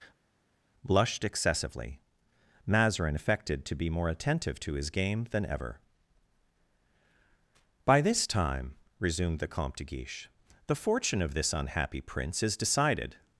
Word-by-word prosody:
blushed - - +3
excessively. 65 +1 -1 0.7
Mazarin 95 -8 +3
affected 75 -3 -1
to - - -5
be 85 - -2
more 85 +1 -1
attentive 145 - -1
to 80 - -5
his 70 +2 -4
game 100 +6 -1
than 105 -2 0
ever. - - -7 2.1
"By 135 +2 +8
this 220 +5 +4
time," 65 - -1 0.2
resumed 85 -2 0
the - - -3
Comte - - -5
de - - -7
Guiche, 65 -1 -10 0.4
"the 150 - +2
fortune 185 - +1
of 80 -5 -2
this 80 0 +1
unhappy 70 -2 -3
prince 70 - -4
is 110 -2 +1
decided. - - +2
85 Hz, 130 wpm, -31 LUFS, 75-110 Hz, 2.1 s, By